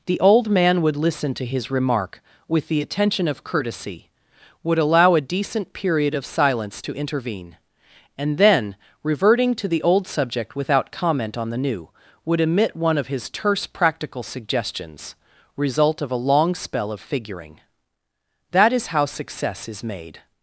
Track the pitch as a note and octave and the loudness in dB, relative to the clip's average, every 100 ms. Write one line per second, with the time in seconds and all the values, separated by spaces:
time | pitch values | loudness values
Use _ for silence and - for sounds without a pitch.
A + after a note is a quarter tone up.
0 | - F3+ F#3+ A3+ A3 G3 F3+ F3+ D#3 D3 | -2 4 6 6 4 4 4 4 2 2
1 | E3 - C#3+ B2 B2 C3 A2 C3+ C3 A#2 | -2 0 -4 -4 -4 -4 -2 0 2 0
2 | F#2 - _ _ - D#3+ - D3+ D3 - | -2 -10 _ _ -2 -2 0 -4 -2 -2
3 | G#3 - E3+ C#3 - D#3 A#2+ - G#2+ E2+ | 0 0 -2 -4 -4 -4 -4 -8 -10 -12
4 | _ _ _ _ - _ E3 E3 D3+ E3 | _ _ _ _ -20 _ -2 0 4 6
5 | F3+ E3+ C3 F#3 G3+ A3+ F#3+ - F#3+ D#3 | 6 4 0 -4 -4 -6 -6 -6 -2 2
6 | D3 C#3 - - C#3+ B2 G#2 - - A2+ | 0 -2 -6 0 2 2 -4 -8 -10 -6
7 | D3 D3 A#2+ G2 F2 - _ _ _ - | -4 -4 -6 -8 -10 -18 _ _ _ -20
8 | _ - D3 D3 G#3 D#3 G#2 G2 _ _ | _ -6 -4 4 4 4 0 -10 _ _
9 | D3+ D3 G3+ A#3 B3 B3 F#3+ D#3+ E3 F#3+ | -4 2 4 4 2 0 -2 0 2 2
10 | F#3 - B2+ A#2+ A2 C#3 C#3 C#3 - - | 0 -4 -2 -4 -6 -6 0 0 0 -4
11 | F3 D3 A2 A#2+ A2+ A#2 C#3 G2+ D#2+ _ | 0 0 -2 -4 -4 -2 -2 -4 -8 _
12 | _ _ - E3 D#3+ F3 G#3+ E3 E3 D#3 | _ _ -2 0 2 2 0 0 0 0
13 | B2+ C3+ - - G#3 G3+ - - E3+ - | -2 -6 -6 -4 -2 -2 -6 0 0 0
14 | C#3+ B2+ - B2+ G#2+ B2 A2 - E2 D2+ | -10 -8 -10 -12 -2 -2 -2 -10 -12 -14
15 | - - _ _ _ - C#3+ B2 D3+ D#3 | -18 -20 _ _ _ -4 -2 4 2 2
16 | C3 B2 B2+ C#3+ E3 F3 - B2+ G#2 G#2+ | -4 -2 2 4 4 -2 -6 -4 -4 -6
17 | - C3+ G#2 F#2 D#2+ D#2 _ _ _ _ | -6 -6 -6 -12 -12 -20 _ _ _ _
18 | _ _ _ _ _ F3+ A3 B3 - D#3+ | _ _ _ _ _ 4 4 4 -2 0
19 | D3 - B2 - B2 F#2+ - G#2 A2+ F#2+ | 0 -4 -10 -6 -6 -6 -12 -8 -8 -8
20 | E2 F2 _ _ | -10 -16 _ _